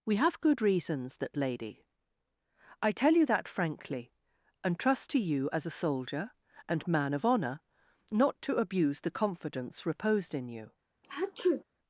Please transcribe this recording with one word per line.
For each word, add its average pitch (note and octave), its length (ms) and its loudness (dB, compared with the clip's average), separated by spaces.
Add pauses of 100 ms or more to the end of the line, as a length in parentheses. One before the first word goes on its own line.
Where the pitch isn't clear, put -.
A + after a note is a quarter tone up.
We G#3+ 120 2
have C#4 260 2
good D4 220 4
reasons E3 540 0
that - 200 -6
lady. B2 460 -4 (960)
I G#3+ 100 2
tell C#4+ 220 4
you E4 140 6
that A3 200 0
frankly, D3 640 -4 (520)
and F3 160 0
trust - 320 0
to C#4 80 2
you D3 340 0
as D#3 140 -2
a D#3+ 100 -8
soldier C#3+ 540 -4 (360)
and E3 200 -2
man D3 260 2
of C#3+ 100 -2
honour F3 360 0 (500)
not A3 340 2
to - 160 0
abuse F3 420 0
the E3+ 100 -4
confidence D#3+ 760 -4
reposed G3+ 500 -2
in B2 140 -6
you." A2 220 -12 (1200)